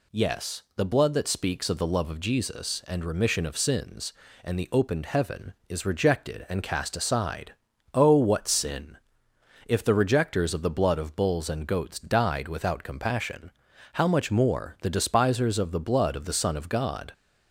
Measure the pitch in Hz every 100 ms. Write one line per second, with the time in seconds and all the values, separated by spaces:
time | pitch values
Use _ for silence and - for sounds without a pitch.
0 | _ 107 95 57 - - _ - 98 123
1 | 151 143 - - 95 90 - 85 85 90
2 | 78 78 92 120 104 - - - - 90
3 | 82 82 113 - 80 - - 120 - 53
4 | - - - - - 90 - 127 - 82
5 | 76 139 139 - 98 - _ 90 98 87
6 | 147 135 - 53 - 92 - 78 - 82
7 | - 120 78 - - - _ _ _ 127
8 | 151 151 113 107 - - 73 69 71 -
9 | _ _ _ _ _ - - 117 - 104
10 | 95 139 165 95 85 82 85 82 95 80
11 | 78 - 98 85 80 78 76 95 - -
12 | - 113 113 73 69 80 95 73 - 71
13 | - 120 - - 85 _ _ - - -
14 | 170 165 - 107 127 69 50 - 92 87
15 | - 113 127 120 120 104 87 85 80 127
16 | 90 69 85 - 98 76 82 117 127 67
17 | - - _ _ _